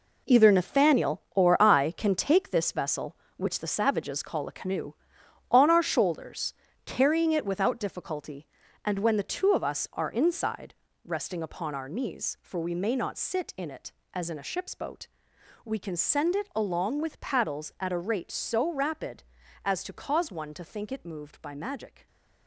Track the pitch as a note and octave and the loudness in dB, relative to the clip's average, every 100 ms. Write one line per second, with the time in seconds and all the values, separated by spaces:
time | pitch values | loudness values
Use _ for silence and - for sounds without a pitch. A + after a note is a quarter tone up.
0 | _ _ - A#3+ G#3+ F#3+ - C#4 D4+ C4 | _ _ 4 8 10 8 4 2 4 4
1 | C3+ E3 _ - F3+ F3+ G#3+ D3 D3 - | 2 -2 _ 4 4 6 6 6 4 0
2 | G#3 F#3+ - F4 - E3+ - D#3+ C#3 - | 0 0 4 4 4 0 0 -4 -4 -4
3 | C#3 - _ - - - D#3+ - A#3 G3 | -6 -10 _ -6 -4 -4 -6 0 0 0
4 | C#3 C#3+ - D#3+ C#3+ - F#3 F#3 C#3 - | -4 -8 -4 -6 -6 -8 -4 -4 -6 -12
5 | _ _ - _ _ B3 D4+ E4+ - - | _ _ -20 _ _ 6 6 4 2 2
6 | F#3+ D#3+ B2 - - _ _ _ - - | 2 0 -10 -10 -10 _ _ _ -10 2
7 | C#4 D#4+ E4 D#4 G3+ G3 G3+ B3 G3+ - | 2 4 2 0 -2 0 0 0 -6 -8
8 | - D3+ - C#3 _ _ _ _ - G3+ | -8 -8 -8 -14 _ _ _ _ -4 0
9 | G#3+ G#3+ G3 - G4 B3 C#3+ C#3+ - - | 2 0 -2 0 2 2 0 -4 -8 -4
10 | D#3 G#3+ E4 E4 A2+ A2 C3 _ _ _ | -4 0 0 0 -4 -4 -14 _ _ _
11 | - D#3+ - F3 D#3+ - D#3+ C#3+ C3+ F#3+ | -6 -6 -4 -6 -6 -6 -6 -6 -6 -6
12 | A#3+ C#2 - - _ G3 E3+ F3 G3+ C4 | -6 -6 -10 -10 _ -4 -2 -2 0 0
13 | D#3+ - - F#4 - - E3 C3+ - _ | -2 -6 -4 -4 -6 -8 -10 -10 -16 _
14 | _ F#3 E3 D#3 - F4 F4+ - C#3 - | _ -8 -6 -6 -6 -8 -8 -10 -10 -10
15 | - _ _ _ - - - G#3+ - F3 | -18 _ _ _ -20 -20 -6 -6 -4 -4
16 | - D4 E4 G4 G4 - G3+ F3 G3 C#4+ | -2 0 2 0 -2 -2 -2 0 -2 -2
17 | D#4 - - C4 F#3 D3 D#3+ _ F#3 F3 | -4 -8 -4 -2 0 -4 -10 _ -4 -2
18 | F#3 G#3 - - - A3+ E4 D4 C#4+ D#4 | -2 -4 -4 -10 -2 0 0 0 -4 -4
19 | C#3 B2+ _ _ - - G3+ F#3+ - - | -8 -10 _ _ -20 -6 -4 -2 -4 -12
20 | - D4+ D#4+ E3+ D3+ D#3 E3 G#3+ G#3 - | -2 0 0 -6 -8 -10 -10 -8 -6 -8
21 | E3+ D#3 D3+ - D3 C#3+ F#3+ C4+ - _ | -8 -10 -12 -12 -12 -8 -8 -8 -12 _
22 | _ _ _ _ | _ _ _ _